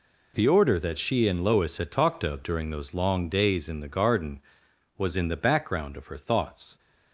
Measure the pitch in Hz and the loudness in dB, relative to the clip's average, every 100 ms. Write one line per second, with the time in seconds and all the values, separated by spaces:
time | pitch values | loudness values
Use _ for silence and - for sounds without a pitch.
0 | _ _ _ - 117 185 180 90 82 80 | _ _ _ 0 4 6 4 2 0 -4
1 | - 131 107 90 95 110 82 - 85 - | -2 2 2 2 4 4 2 -2 -4 2
2 | 160 160 80 69 - 82 78 76 71 90 | 0 0 -4 -4 -4 -4 -4 -6 -6 -2
3 | 95 92 85 95 104 90 78 78 73 92 | 0 0 0 2 2 2 -4 -8 -6 0
4 | 110 113 76 69 _ _ _ _ _ - | 2 0 -2 -10 _ _ _ _ _ -4
5 | 95 90 85 82 120 151 - 87 73 73 | -2 0 -2 0 0 0 -2 -6 -6 -12
6 | - 76 - 113 78 - - - _ _ | -14 -14 0 0 0 -10 -16 -18 _ _
7 | _ | _